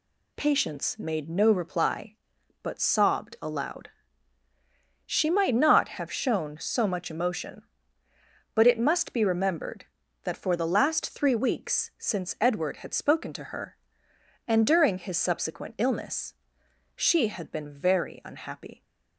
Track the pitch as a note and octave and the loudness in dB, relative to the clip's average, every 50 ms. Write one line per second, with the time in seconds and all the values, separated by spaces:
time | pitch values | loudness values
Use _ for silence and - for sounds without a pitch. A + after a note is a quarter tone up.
0 | _ _ _ _ _ _ _ - - D4 C#4+ - - E3 D3+ C#3 - - - - | _ _ _ _ _ _ _ -2 0 2 2 2 0 -4 -6 -6 -6 -8 -6 -6
1 | D#3 D#3+ D#3+ D#3 D3 D#3+ E3 F#3 G#3 A3+ G#3+ F#3 E3 - - E3+ D#3+ C3+ B2 - | -6 -4 -4 -4 -4 -2 0 4 4 4 4 4 0 -4 0 0 0 2 0 -4
2 | - - _ _ _ _ _ _ _ _ _ _ - E3 - - - - - G#3+ | -10 -14 _ _ _ _ _ _ _ _ _ _ -8 -8 -6 -2 -2 -2 2 4
3 | G#3 F#3+ D3+ C3 - - - _ - D#3 D#3 D3 C3+ B2+ - - - - _ _ | 4 4 4 0 -4 -8 -14 _ -8 -4 -4 -4 -4 -6 -8 -12 -14 -18 _ _
4 | _ _ _ _ _ _ _ _ _ _ _ _ _ _ _ _ _ _ _ _ | _ _ _ _ _ _ _ _ _ _ _ _ _ _ _ _ _ _ _ _
5 | _ - - - - D#4 F4 G4+ G4 E4 A3 A3+ D4 D#4 A3+ F3+ - - - - | _ -4 -2 0 2 2 2 4 4 4 2 4 6 6 6 6 4 2 -6 -8
6 | F3 - - - - C4+ A#3 F#3+ D#3 D3 D3 D#3 - - - - A3 G3 F3+ F3 | -8 -6 -6 -4 0 0 0 0 0 -4 -6 -8 -8 -4 -2 0 0 0 0 -4
7 | - - D#3+ E3 F3 F3+ F3 - - F2 - G#3+ _ _ _ _ _ _ _ _ | -6 -8 -4 -2 -2 -2 -2 -4 -8 -10 -12 -14 _ _ _ _ _ _ _ _
8 | _ _ _ _ _ _ _ _ _ _ _ A3 A3 A#3+ - - A#3 C#4 F4 - | _ _ _ _ _ _ _ _ _ _ _ 6 6 6 6 4 2 2 2 0
9 | - - _ B3+ G#3+ G3 F3+ F3 F#3+ G3 F3 - - - - - - _ _ _ | -2 -4 _ 0 2 2 2 2 0 0 0 -2 -6 -8 -10 -12 -18 _ _ _
10 | _ _ _ _ _ F3+ F3 - - F#3 F3 D#3+ E3 E3 F3 G3+ B3+ D#4 D#4+ - | _ _ _ _ _ -6 -6 -4 0 -2 0 0 0 0 2 2 2 2 0 -4
11 | - - - - C#4+ C#4 B3 G#3+ A#3+ B3 E3+ - - - - - - - _ _ | -6 -6 -4 2 2 2 4 4 2 0 0 -2 -4 -4 -4 -4 -4 -8 _ _
12 | - - - G3 F3+ - - _ A3 B3+ A3 E3+ D#3+ D3 - - - - - - | -6 -4 -2 -2 -4 -4 -4 _ 2 2 2 0 -4 -4 -6 -8 -10 -8 -8 -2
13 | - - D4+ - - F3 - - C#3 - - - G#2+ - _ _ _ _ _ _ | 2 2 2 2 0 -8 -8 -10 -10 -8 -8 -8 -8 -8 _ _ _ _ _ _
14 | _ _ _ _ _ _ _ _ _ - A3+ A3 A3+ A#3 D#4 F4+ E4 A3+ F#3 F#3 | _ _ _ _ _ _ _ _ _ 2 4 4 6 6 6 4 4 2 2 -2
15 | - - F3 - - - E3+ - - D#3+ - - - D#3 - - A3 C4+ A3 C#3 | -6 -6 -4 -4 -2 -2 -2 -2 -4 -8 -8 -8 -12 -12 -4 -2 0 0 0 -2
16 | - - - - - - _ _ _ _ _ _ _ _ _ _ _ _ _ - | -4 -6 -8 -8 -10 -10 _ _ _ _ _ _ _ _ _ _ _ _ _ -4
17 | - - - E4 B3+ G#3 - - D#3+ - - D#3 D3+ D3 C#3+ C#3+ D#3+ F3+ F#3+ F3+ | -2 2 2 2 2 2 -2 -6 -10 -6 -6 -6 -6 -6 -10 0 2 2 4 4
18 | D3+ C3 - - - - B2 - - C#3+ C#3+ _ - - - _ _ _ _ _ | 0 -4 -8 -14 -14 -14 -14 -12 -10 -10 -10 _ -12 -16 -16 _ _ _ _ _
19 | _ _ _ | _ _ _